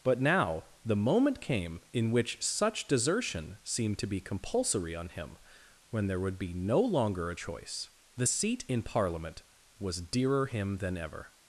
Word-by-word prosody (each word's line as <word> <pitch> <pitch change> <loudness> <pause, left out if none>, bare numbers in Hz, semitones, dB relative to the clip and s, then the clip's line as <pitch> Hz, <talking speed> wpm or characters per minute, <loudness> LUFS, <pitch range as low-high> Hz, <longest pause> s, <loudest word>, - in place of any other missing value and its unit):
But 130 -1 +4
now, 140 - +3 0.2
the 110 -2 +1
moment 235 - +4
came 85 -2 -3
in 115 -2 +1
which 115 -1 +1
such 215 +1 +2
desertion 120 - +1
seemed 105 -5 -1
to - - -2
be 100 -2 -3
compulsory 100 - 0
on 85 +1 -8
him, - - -11 0.5
when 105 -3 0
there 95 -1 -1
would 95 -1 -3
be 95 -3 -5
no 95 +7 +3
longer 105 - +1
a 85 - -7
choice, - - -7 0.3
the 125 0 +1
seat 225 - +3
in 120 -4 0
Parliament 85 -3 -2 0.4
was 90 -2 -4
dearer 130 +9 +2
him 100 -6 -3
than 90 -2 -3
ever. 80 -3 -10
105 Hz, 165 wpm, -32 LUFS, 90-135 Hz, 0.5 s, But